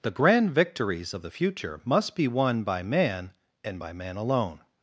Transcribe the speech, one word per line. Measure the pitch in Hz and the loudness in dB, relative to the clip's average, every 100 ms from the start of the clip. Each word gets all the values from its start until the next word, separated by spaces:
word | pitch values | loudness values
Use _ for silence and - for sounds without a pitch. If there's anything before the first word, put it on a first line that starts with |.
The | 117 | -4
grand | 95 151 240 214 | 4 4 6 4
victories | 143 170 - 104 85 87 | 2 2 0 -2 -2 -6
of | 98 | -10
the | 85 | -12
future | - 185 190 87 76 110 | -2 -2 -2 -8 -8 2
must | 165 214 - | 2 2 -2
be | 135 | 0
won | 123 131 117 | 2 2 2
by | 101 90 | 0 -2
man, | 95 156 151 92 90 _ _ _ | 0 0 0 -2 -10 _ _ _
and | 110 92 | -10 -8
by | 85 | -10
man | 87 92 92 | -10 -8 -6
alone. | 113 131 98 76 _ _ | 0 0 0 -6 _ _